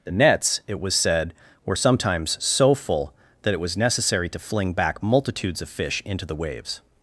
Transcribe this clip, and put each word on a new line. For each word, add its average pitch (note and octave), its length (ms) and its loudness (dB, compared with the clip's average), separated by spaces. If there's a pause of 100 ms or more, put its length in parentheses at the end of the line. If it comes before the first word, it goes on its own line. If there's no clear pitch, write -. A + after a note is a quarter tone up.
The E2+ 80 -10
nets, A2 560 4
it G2+ 120 -4
was F#2 160 -2
said, E2 380 0 (320)
were G2 100 0
sometimes F#2 680 2
so C#3 300 4
full D#2 400 -2 (300)
that G#2 100 0
it E2+ 60 -2
was F2 180 -4
necessary G#2+ 520 0
to F2+ 100 -8
fling F#2 340 -2
back E2+ 300 -2
multitudes G#2+ 580 0
of E2 80 -10
fish - 360 -4
into F#2 200 -4
the D#2 100 -6
waves. D2 460 -8 (220)